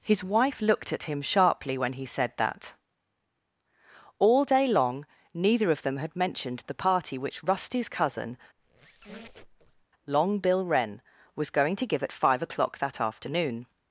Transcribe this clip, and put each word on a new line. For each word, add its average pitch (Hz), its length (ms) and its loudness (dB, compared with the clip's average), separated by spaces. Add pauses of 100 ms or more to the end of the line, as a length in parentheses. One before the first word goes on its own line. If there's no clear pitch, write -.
His 208 200 0
wife 226 380 0
looked 214 300 0
at - 120 -6
him 143 180 -4
sharply 143 560 2
when 127 160 -2
he 131 140 -8
said 123 300 -2
that. - 360 -4 (1400)
All 247 280 6
day 269 220 2
long 139 380 2 (280)
neither 208 360 2
of 151 140 0
them 135 140 -2
had 151 180 -6
mentioned 156 500 -4
the - 160 -10
party 180 380 0
which - 240 -8
Rusty's 196 460 -2
cousin, 123 500 -2 (1700)
Long 170 320 2
Bill 185 260 2
Wren, 127 380 0 (320)
was 151 160 -4
going 147 260 2
to 254 100 -2
give 151 180 -2
at - 80 -8
five 131 320 2
o'clock - 340 -2
that 139 220 -4
afternoon. 123 680 -4 (240)